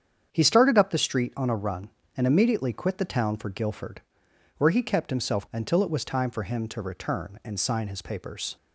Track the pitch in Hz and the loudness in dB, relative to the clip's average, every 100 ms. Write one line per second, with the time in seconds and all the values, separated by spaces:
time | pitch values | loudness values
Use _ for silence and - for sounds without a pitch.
0 | _ _ _ - 151 226 262 220 190 160 | _ _ _ 2 4 6 8 6 4 0
1 | - 135 123 - 127 110 101 90 92 _ | 0 0 -2 -2 0 0 -2 -4 -8 _
2 | _ - 127 156 233 233 131 107 185 - | _ 0 4 4 4 2 -2 -2 -4 -2
3 | 196 127 107 107 107 95 107 - 95 98 | -2 0 0 -2 -6 -2 -4 -4 -10 -12
4 | _ _ _ _ _ _ 151 208 240 180 | _ _ _ _ _ _ 2 2 0 -2
5 | - 127 - 104 - 113 110 175 202 143 | 0 -4 0 -2 -2 -8 0 0 0 -2
6 | - 131 127 113 92 117 113 - 92 95 | -2 -2 -2 -4 -4 -4 -4 -6 -8 -6
7 | - 113 85 101 113 101 - 113 104 98 | -4 -4 -6 -12 -8 -6 -2 -2 -4 -8
8 | - 107 - 101 - - _ | -8 -8 -8 -10 -12 -12 _